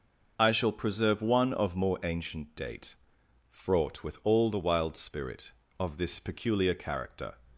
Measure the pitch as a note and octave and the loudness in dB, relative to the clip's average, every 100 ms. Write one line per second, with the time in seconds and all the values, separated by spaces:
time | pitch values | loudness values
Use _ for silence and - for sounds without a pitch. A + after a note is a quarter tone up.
0 | _ _ _ - A2+ A2+ A2+ G#2 A2 G2+ | _ _ _ 2 4 4 0 0 -4 2
1 | A2 G#2+ A2 B2 B2+ - G2+ F2+ F#2+ F2+ | 2 2 2 2 2 2 0 2 0 0
2 | F2 E2+ E2 E2 D2 - C2 A1+ - - | -2 -2 -4 -8 -10 -8 -8 -6 -10 -12
3 | _ _ _ _ _ - - F2+ D2 - | _ _ _ _ _ -10 0 2 2 -4
4 | D#2 - G#2 A2+ A2+ G2+ E2+ E2+ D#2+ D#2+ | -10 -4 2 4 4 0 2 2 0 -4
5 | - D#2 C2 A1 - _ _ - F#2 D2+ | -8 -6 -8 -8 -14 _ _ -6 -6 -2
6 | F2 - - - A#2+ G#2 F#2 F2 - C#2 | -4 -2 -6 -4 0 2 2 0 -4 -6
7 | A#1+ - A#1 - - | -6 -10 -12 -12 -20